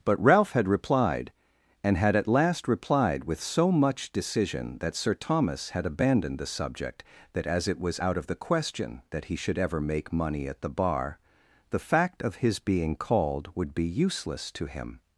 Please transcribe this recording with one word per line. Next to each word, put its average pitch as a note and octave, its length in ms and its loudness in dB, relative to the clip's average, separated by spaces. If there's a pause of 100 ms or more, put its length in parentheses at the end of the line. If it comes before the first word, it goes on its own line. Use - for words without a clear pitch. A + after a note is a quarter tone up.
But G#2 180 2
Ralph F3+ 320 6
had A2 140 4
replied, G2 640 2 (520)
and G2+ 140 4
had G#2 180 4
at G#2 120 2
last D3+ 400 2
replied A2+ 560 2
with D#2+ 180 -4
so F3 300 2
much C#3 400 2
decision C2+ 680 -2
that E2 160 -2
Sir G#2 200 0
Thomas B2 560 -2
had F2 140 -2
abandoned F2+ 520 0
the C#2+ 80 -6
subject, C2 580 -8 (300)
that E2+ 140 -2
as F2 200 0
it F#2 120 -2
was F2 200 -2
out F2+ 180 0
of D#2 100 -6
the F2 80 -4
question F#2+ 760 -4
that D2+ 140 -6
he E2+ 120 -4
should E2+ 220 -4
ever E2 220 -2
make D2+ 300 -2
money D2+ 380 -2
at C2+ 120 -10
the E2 80 -6
Bar, D2 500 -2 (520)
the A#2+ 80 0
fact E3+ 440 0
of A2+ 140 -4
his A2 220 0
being E2 380 0
called D#2 580 0
would D#2+ 200 -4
be E2+ 100 0
useless F2 680 -4
to D#2+ 140 -8
him. B1 340 -10 (160)